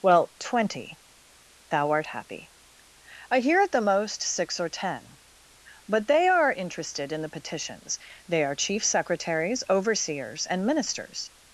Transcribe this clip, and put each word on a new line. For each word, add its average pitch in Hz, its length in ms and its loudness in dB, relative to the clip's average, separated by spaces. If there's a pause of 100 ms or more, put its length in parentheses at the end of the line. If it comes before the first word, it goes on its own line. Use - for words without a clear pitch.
"Well, 175 360 6
twenty." - 580 -2 (720)
"Thou 147 220 2
art 151 160 0
happy. - 440 -14 (800)
I 254 100 4
hear 311 220 4
at 392 100 2
the 247 100 2
most 202 420 0
six - 360 -4
or 175 80 -2
ten, - 500 -8 (720)
but 214 200 0
they 320 200 6
are 339 240 4
interested 160 600 -6
in 156 100 -4
the 156 80 -6
petitions, - 720 -10 (280)
they 165 160 2
are 139 120 0
chief 202 280 -2
secretaries, 170 840 0
overseers, 165 800 0
and 185 200 -2
ministers. - 680 -4 (220)